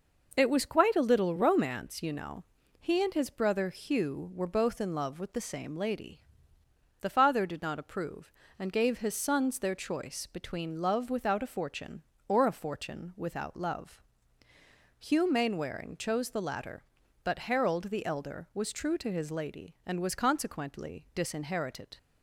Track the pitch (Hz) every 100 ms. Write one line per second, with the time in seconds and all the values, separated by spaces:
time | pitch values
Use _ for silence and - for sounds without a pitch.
0 | _ _ _ - 262 277 - 320 415 381
1 | 233 240 180 170 247 381 143 123 - -
2 | 165 147 71 73 - _ _ _ - 349
3 | 381 320 262 - 214 196 190 - - 277
4 | 151 147 175 185 180 214 226 - 202 156
5 | 139 151 196 240 - 139 131 156 208 208
6 | - - _ _ - _ _ _ _ _
7 | 196 - 277 247 185 170 160 147 - 202
8 | 160 - - _ - - 190 220 240 226
9 | 214 - - 285 262 - 190 185 - 151
10 | - - - - - 175 165 160 180 220
11 | 247 254 214 202 254 - 151 - - -
12 | _ _ - 208 254 - 151 143 - -
13 | 170 185 170 147 143 - 175 - - -
14 | _ _ _ _ _ - - _ _ _
15 | - 302 370 247 233 185 139 - - 175
16 | - 226 247 220 170 - - - _ _
17 | _ _ - - - 254 226 170 190 208
18 | - 143 143 - 165 196 220 - 294 330
19 | 240 175 151 160 151 - 175 - - 180
20 | 185 - 247 294 - - 143 - - -
21 | - - 170 156 147 180 135 - - -
22 | _ _